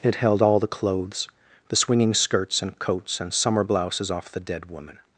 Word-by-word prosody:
It 120 -4 +2
held 110 -5 +2
all 105 -1 +6
the 110 - -1
clothes, 95 -2 -3 0.4
the - - -3
swinging 115 -3 +4
skirts 95 -2 +2
and 95 0 -8
coats 90 - -3
and 90 0 -8
summer 110 0 +2
blouses 95 0 -1
off 90 -1 -7
the - - -7
dead 90 -1 -9
woman. 75 -3 -16
95 Hz, 195 wpm, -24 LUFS, 90-110 Hz, 0.4 s, all